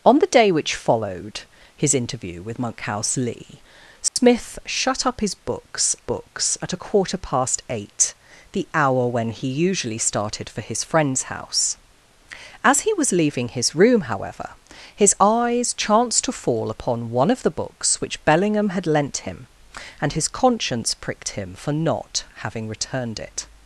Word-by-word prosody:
On 220 +7 +8
the 405 - +4
day 235 - +6
which 150 -6 0
followed 105 -2 -3 0.3
his 150 -2 +3
interview 105 -9 -5
with 115 +5 -10
Monkhouse 115 -2 -3
Lee, 120 -4 -7 0.4
Smith 245 -2 +3
shut 260 +1 0
up 255 -3 -1
his 205 -4 -1
books - - -1
books 480 0 -2
at - - -6
a - - -3
quarter 195 -3 -1
past 130 -7 -1
eight, 105 -5 +1 0.4
the - - -4
hour 130 -5 +3
when 115 -2 -2
he 130 +5 -7
usually 140 - -1
started 105 -1 -1
for - - -10
his 115 -1 -4
friend's 145 -5 +1
house. - - 0 0.8
As - - +6
he 440 - +1
was 295 -7 +3
leaving 145 - 0
his 120 +1 0
room, 215 +7 +6
however, 110 - -8 0.4
his 205 -2 +6
eyes 235 +4 +3
chanced 225 +2 +3
to 260 - -3
fall 110 - -3
upon 115 +1 -5
one 125 - +3
of 260 - -4
the - - +2
books - - 0
which - - -7
Bellingham 210 +7 +3
had 195 -2 -4
lent 150 -3 +1
him, - - -12 0.5
and 150 -1 -1
his 155 -1 0
conscience 225 - +1
pricked - - -7
him 95 -3 -10
for 145 - -5
not 155 +1 -2
having 110 -1 -8
returned 110 +1 -5
it. - - -8
145 Hz, 160 wpm, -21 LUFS, -, 0.8 s, On